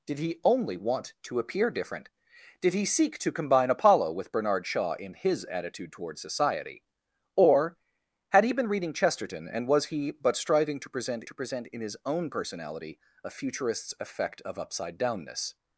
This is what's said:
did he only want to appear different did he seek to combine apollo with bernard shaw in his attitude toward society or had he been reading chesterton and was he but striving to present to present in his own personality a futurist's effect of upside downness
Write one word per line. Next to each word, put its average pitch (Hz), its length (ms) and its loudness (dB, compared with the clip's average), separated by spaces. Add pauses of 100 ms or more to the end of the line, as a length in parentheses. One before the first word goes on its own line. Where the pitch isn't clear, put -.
did 143 140 -6
he 165 240 -4
only 214 340 2
want 110 360 -2 (100)
to 120 160 -2
appear 196 300 0
different - 400 -6 (500)
did 180 140 2
he 202 120 0
seek - 340 0
to 151 120 -2
combine 135 380 4
apollo 127 440 6
with 90 180 -6
bernard 104 340 0
shaw 90 280 -2
in 95 200 -8
his 90 320 -2
attitude 87 460 -6
toward 82 280 -10
society 78 640 -2 (520)
or 165 420 6 (520)
had 196 140 8
he 247 100 0
been 240 160 0
reading 180 240 -2
chesterton 92 580 -2
and 120 160 -4
was 143 200 4
he 147 240 -4
but - 260 2
striving 151 420 2
to - 100 -12
present 120 360 -6
to - 100 -16
present 123 340 -6
in 120 120 -10
his 107 160 -6 (100)
own 156 240 -2
personality 80 720 -8 (240)
a 92 60 -8
futurist's - 720 -4
effect - 420 -6
of 92 160 -10
upside 87 400 -8
downness 98 560 -4 (240)